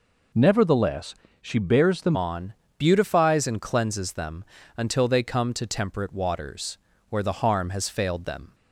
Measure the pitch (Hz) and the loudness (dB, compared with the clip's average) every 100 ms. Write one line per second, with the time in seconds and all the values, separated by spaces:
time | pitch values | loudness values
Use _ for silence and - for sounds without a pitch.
0 | _ _ _ - 147 208 190 131 98 71 | _ _ _ 4 4 6 4 4 2 -2
1 | - - _ _ - 120 90 117 175 180 | -12 -18 _ _ -4 -2 4 4 4 2
2 | 185 143 87 85 92 - _ _ 151 196 | 0 0 -2 -6 -10 -16 _ _ 4 4
3 | 202 175 160 156 131 110 - 123 113 101 | 4 4 4 2 0 -6 0 0 0 -4
4 | 90 - 78 82 - - - - 113 - | -6 -6 -8 -10 -16 -20 -18 -8 -2 0
5 | 123 127 120 127 120 117 117 - 98 - | 2 2 0 -2 -2 -4 -6 -4 -4 -4
6 | 98 95 92 85 71 - - - _ _ | -6 -4 -4 -4 -8 -10 -12 -12 _ _
7 | _ 107 98 95 117 101 90 95 - - | _ -4 -2 0 0 0 -2 -4 -6 -2
8 | 95 87 87 67 67 _ _ | -2 -4 -8 -10 -14 _ _